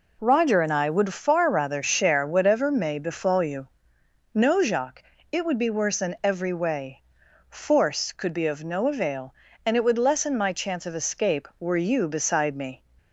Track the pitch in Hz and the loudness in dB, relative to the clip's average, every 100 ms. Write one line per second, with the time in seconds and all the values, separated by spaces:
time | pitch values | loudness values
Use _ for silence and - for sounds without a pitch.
0 | _ _ 220 285 330 190 160 147 147 170 | _ _ 2 4 6 4 4 2 2 0
1 | 202 - - 320 339 180 143 143 - - | 0 -2 2 2 4 2 0 -2 -2 0
2 | 185 143 143 180 190 226 285 277 160 147 | 2 2 2 2 4 2 2 0 0 -4
3 | 156 - 190 185 160 139 135 _ _ _ | -6 -4 0 2 0 -6 -12 _ _ _
4 | _ _ _ 214 247 370 294 156 127 - | _ _ _ 0 2 2 2 0 -4 -14
5 | _ _ _ 320 339 240 233 214 208 196 | _ _ _ -4 -2 0 0 0 -2 -2
6 | 185 - 202 185 185 175 170 151 135 131 | -4 -2 -2 -2 -4 -2 -2 -2 -6 -16
7 | _ _ _ _ _ - - 294 165 - | _ _ _ _ _ -18 2 4 4 0
8 | - - 185 165 160 147 160 180 254 285 | -8 -6 -6 -2 -2 -4 -4 -2 -2 0
9 | 160 135 131 _ _ _ 226 233 233 233 | -4 -4 -10 _ _ _ -2 2 2 2
10 | 247 294 302 254 196 180 196 180 180 165 | 2 2 -2 0 -2 -2 -6 -6 -6 -6
11 | - - 208 147 - _ 175 175 175 269 | -6 -2 0 0 -4 _ -2 0 0 0
12 | 165 151 - 160 151 139 135 127 _ _ | 0 -2 0 0 0 -4 -10 -12 _ _
13 | _ | _